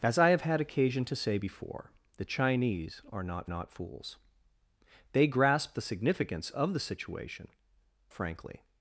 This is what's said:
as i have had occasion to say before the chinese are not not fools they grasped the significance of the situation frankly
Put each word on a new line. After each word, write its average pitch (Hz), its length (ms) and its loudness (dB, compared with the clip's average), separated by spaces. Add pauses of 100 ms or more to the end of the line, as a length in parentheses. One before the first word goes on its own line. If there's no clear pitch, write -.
as 117 140 4
i 170 120 8
have 175 120 6
had 160 180 2
occasion 131 460 2
to - 100 -4
say 107 220 0
before - 560 -6 (260)
the 117 80 -4
chinese 123 760 0 (100)
are 98 120 -6
not 90 260 -4
not 87 260 -6
fools - 480 -12 (960)
they 143 140 6
grasped 139 480 2
the 117 80 -6
significance 110 680 -2
of 170 240 -2
the 151 60 -2
situation - 680 -10 (600)
frankly - 520 -6 (180)